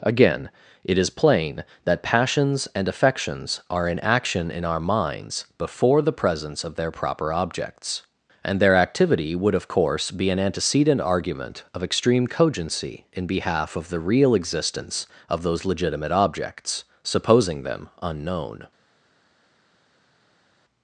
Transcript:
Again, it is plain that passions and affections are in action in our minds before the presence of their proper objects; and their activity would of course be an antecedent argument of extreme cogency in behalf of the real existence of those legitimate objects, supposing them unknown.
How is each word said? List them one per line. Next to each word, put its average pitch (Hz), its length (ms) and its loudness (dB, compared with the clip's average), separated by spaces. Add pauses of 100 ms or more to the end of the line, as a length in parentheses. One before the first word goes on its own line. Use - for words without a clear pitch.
Again, 101 480 4 (340)
it 90 140 2
is 90 140 2
plain 87 520 2 (220)
that 87 180 0
passions 135 720 0
and 98 140 -2
affections 87 800 -2
are 87 180 0
in 85 120 -2
action 104 500 0
in 85 160 -6
our 85 140 -2
minds 80 680 -4 (120)
before 127 440 2
the 151 120 0
presence 76 500 -2
of 78 120 -10
their 82 160 -4
proper 76 400 -4
objects; - 720 -4 (420)
and 95 160 -2
their 98 160 8
activity 90 600 2
would 92 180 2
of 92 140 -2
course 78 420 0
be 95 220 -2
an 92 80 0
antecedent 131 600 2
argument 78 640 -4 (100)
of 87 80 -4
extreme 123 420 2
cogency 82 880 -2
in 92 140 -6
behalf 82 480 -2
of 82 140 -6
the 87 100 -4
real 120 340 4
existence 82 720 -4 (240)
of 82 140 -4
those 85 220 -2
legitimate 78 460 -2
objects, 82 720 -2 (200)
supposing 92 580 2
them 57 280 -8 (120)
unknown. 78 640 -6 (2250)